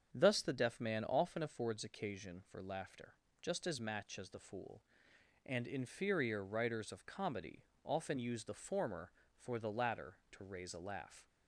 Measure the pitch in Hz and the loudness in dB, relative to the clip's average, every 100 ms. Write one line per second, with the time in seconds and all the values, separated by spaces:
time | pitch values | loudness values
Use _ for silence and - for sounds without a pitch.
0 | _ - 180 214 - 127 120 - 113 110 | _ 8 8 8 2 4 2 4 0 2
1 | 110 135 180 175 151 - 117 107 104 - | 4 4 4 0 -4 0 0 0 -4 -4
2 | 104 98 95 87 - 101 95 95 92 - | -4 -2 -6 -10 -10 -8 -4 -4 -6 -12
3 | - - _ _ - 175 180 131 110 107 | -18 -20 _ _ -2 0 0 -2 0 -2
4 | - - 95 98 - 95 - - _ - | -4 -10 -8 -12 -10 -10 -10 -14 _ -20
5 | - - - _ - 127 120 135 123 - | -20 -20 -20 _ -2 -2 0 -4 -4 -2
6 | 196 185 120 104 98 107 120 113 104 98 | 2 4 4 2 0 2 2 0 -4 -10
7 | - - 175 107 80 - - _ - 156 | -10 -2 -2 -2 -6 -14 -20 _ -2 -2
8 | 160 135 120 117 107 101 - 196 147 87 | 0 0 0 -2 -4 -8 -2 0 0 -2
9 | 90 - - _ - 120 110 107 120 104 | -8 -16 -20 _ -4 -2 0 2 2 2
10 | 76 - _ - 98 92 90 85 92 98 | -6 -14 _ -14 -8 -6 -6 -6 -4 -6
11 | 60 - - _ | -8 -14 -20 _